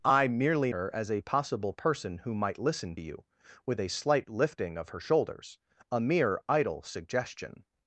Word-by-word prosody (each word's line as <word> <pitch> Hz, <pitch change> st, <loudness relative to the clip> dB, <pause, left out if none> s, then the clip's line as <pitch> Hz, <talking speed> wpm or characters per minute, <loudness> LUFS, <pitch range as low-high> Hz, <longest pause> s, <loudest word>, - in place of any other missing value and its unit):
"I 135 Hz, 0 st, +7 dB
merely 130 Hz, +1 st, +3 dB
her 95 Hz, -5 st, -2 dB
as 110 Hz, -1 st, -3 dB
a 105 Hz, -1 st, 0 dB
possible 135 Hz, -8 st, -1 dB
person 140 Hz, -, -1 dB
who 110 Hz, +6 st, -6 dB
might 105 Hz, -2 st, -1 dB
listen 145 Hz, -, -2 dB
you," 80 Hz, -3 st, -11 dB, 0.4 s
with 125 Hz, -2 st, -1 dB
a 95 Hz, -, -2 dB
slight 145 Hz, -, +2 dB
lifting 110 Hz, -, -1 dB
of 85 Hz, -, -8 dB
her -, -, -9 dB
shoulders. -, -, 0 dB, 0.3 s
"A 120 Hz, -, +2 dB
mere 155 Hz, +10 st, +3 dB
idle -, -, +2 dB
suggestion. -, -, -5 dB
120 Hz, 170 wpm, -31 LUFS, 95-145 Hz, 0.4 s, I